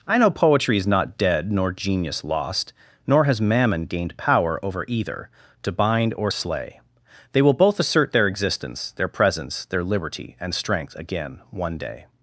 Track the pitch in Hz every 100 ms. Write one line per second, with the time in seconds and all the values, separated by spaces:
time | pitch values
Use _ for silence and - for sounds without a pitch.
0 | - 233 220 - 160 143 - 104 95 98
1 | 71 - 95 80 90 101 92 92 98 92
2 | 82 - 78 78 69 - - _ _ _
3 | - 143 143 110 104 117 123 85 82 87
4 | 87 - - 127 82 80 98 92 - 117
5 | 101 50 - _ - _ - 90 107 113
6 | 113 - 104 - - 76 60 - _ _
7 | _ - _ 135 139 127 196 202 - 160
8 | 143 120 101 95 98 - 64 58 - -
9 | 92 - 101 82 65 - - 92 90 101
10 | 80 - - - 90 - - 92 71 78
11 | - 87 71 65 _ 92 87 80 62 57
12 | - _